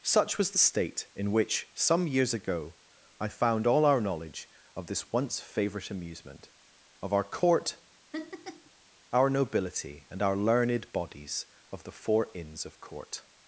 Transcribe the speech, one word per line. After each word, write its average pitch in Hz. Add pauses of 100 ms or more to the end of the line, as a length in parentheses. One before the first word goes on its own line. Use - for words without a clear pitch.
Such -
was 98
the -
state -
in 101
which, -
some 175
years 131
ago, 85 (440)
I 107
found 113
all 143
our 139
knowledge 82 (260)
of 90
this -
once 127
favourite 101
amusement 85 (540)
of 95
our 101
court, - (1400)
our 131
nobility, 95
and 95
our 98
learned 120
bodies 76 (260)
of -
the -
four -
inns 78
of -
court. - (240)